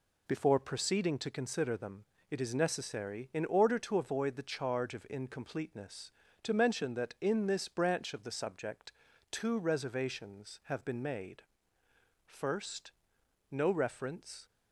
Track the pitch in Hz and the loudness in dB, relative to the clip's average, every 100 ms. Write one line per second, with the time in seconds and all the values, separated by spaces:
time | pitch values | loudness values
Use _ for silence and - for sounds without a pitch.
0 | _ _ - 135 147 135 - 135 - 196 | _ _ -4 2 6 6 4 -4 0 2
1 | 175 143 - - 127 - 139 113 104 98 | 2 0 -4 -6 -4 -2 0 0 -4 -10
2 | - _ _ 139 123 127 160 - - 117 | -18 _ _ -4 0 2 2 0 -4 -4
3 | 101 104 131 156 165 190 220 233 - 196 | -4 -6 -4 -2 2 6 6 6 2 0
4 | 143 135 139 131 139 - 131 123 123 123 | 2 0 0 -2 -8 -4 0 0 0 -6
5 | - 139 131 - 113 160 156 104 98 - | -6 -6 -6 -8 -6 -6 -6 -8 -12 -14
6 | - _ _ _ - 214 240 - 135 120 | -18 _ _ _ 0 4 4 4 -2 -2
7 | 120 - 185 226 196 196 - - 175 180 | -2 0 2 2 2 0 -2 2 2 2
8 | - 107 113 - 113 - 107 - - _ | -2 -8 -8 -4 -6 -4 -8 -8 -16 _
9 | _ _ _ - 226 233 165 156 131 127 | _ _ _ -4 0 2 2 2 0 0
10 | 131 - 104 98 104 - - 131 139 120 | -2 -4 -10 -14 -16 -18 -6 -4 -2 -2
11 | 143 117 92 - _ _ _ _ _ _ | -2 -4 -6 -12 _ _ _ _ _ _
12 | _ _ _ - 135 180 - - - _ | _ _ _ -4 -2 -2 -4 -12 -14 _
13 | _ _ _ _ _ 139 160 180 123 - | _ _ _ _ _ 2 2 4 0 0
14 | 131 165 - - - _ _ | -6 -6 -12 -16 -18 _ _